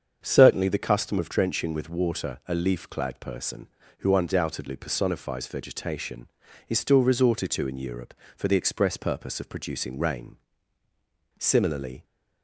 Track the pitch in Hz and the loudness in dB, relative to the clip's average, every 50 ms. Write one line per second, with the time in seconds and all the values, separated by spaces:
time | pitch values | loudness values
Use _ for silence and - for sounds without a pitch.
0 | _ _ _ _ - - - - 135 127 - - 95 95 101 101 - - 107 104 | _ _ _ _ -8 2 8 10 10 10 8 6 0 0 0 -2 2 2 0 0
1 | - - 104 95 85 - - - 95 92 82 - - 82 78 78 73 78 85 85 | 2 -2 -2 -2 -2 -2 0 0 0 0 0 -4 -4 -2 -4 -4 -6 -4 -2 0
2 | 90 85 82 - - 71 64 - _ - 87 85 90 95 95 87 - - - - | 0 0 0 -2 -6 -6 -8 -8 _ -4 -4 0 0 0 0 -2 -6 -10 -6 -4
3 | 67 65 62 _ - - 60 62 - - 58 57 57 _ _ _ - - _ _ | -4 -4 -6 _ -10 -10 -10 -8 -8 -10 -10 -10 -14 _ _ _ -20 -20 _ _
4 | - 98 95 95 87 85 95 90 82 80 - - - - 67 - - - - - | 2 4 4 4 4 2 2 2 2 2 -2 -6 -8 -8 -10 -10 -8 -8 -2 0
5 | 98 92 90 - - 69 64 64 62 - - 69 - - - - - 87 80 73 | 0 0 0 -2 -4 -8 -6 -6 -8 -8 -8 -8 -8 -8 -12 -8 -6 -6 -6 -6
6 | - - 62 58 60 _ _ _ _ - - - _ _ 117 - - - 143 135 | -8 -10 -10 -12 -14 _ _ _ _ -20 -20 -20 _ _ -4 -4 2 4 4 6
7 | 123 127 127 120 131 120 113 - 98 - - - 73 67 67 67 65 64 60 60 | 6 4 4 4 4 2 2 0 -2 -4 -2 -2 -2 -4 -4 -6 -6 -6 -6 -8
8 | 62 _ - _ - - - _ - 92 98 92 - - - - 104 92 - - | -10 _ -18 _ -20 -20 -10 _ 0 2 2 2 2 -2 0 0 0 0 0 -2
9 | - 87 73 69 - 65 - - - _ - - - - 69 - - - 65 69 | -4 -4 -4 -4 -6 -10 -8 -8 -8 _ -8 -8 -6 -6 -6 -6 -6 -8 -4 -2
10 | 80 80 69 60 57 53 55 _ _ _ _ _ _ _ _ _ _ _ _ _ | -2 -2 -2 -4 -10 -14 -18 _ _ _ _ _ _ _ _ _ _ _ _ _
11 | _ _ _ _ _ _ _ _ - - - 120 101 85 76 69 67 64 64 78 | _ _ _ _ _ _ _ _ -2 2 2 4 2 2 -2 -4 -6 -8 -10 -12
12 | _ _ _ _ _ _ _ _ | _ _ _ _ _ _ _ _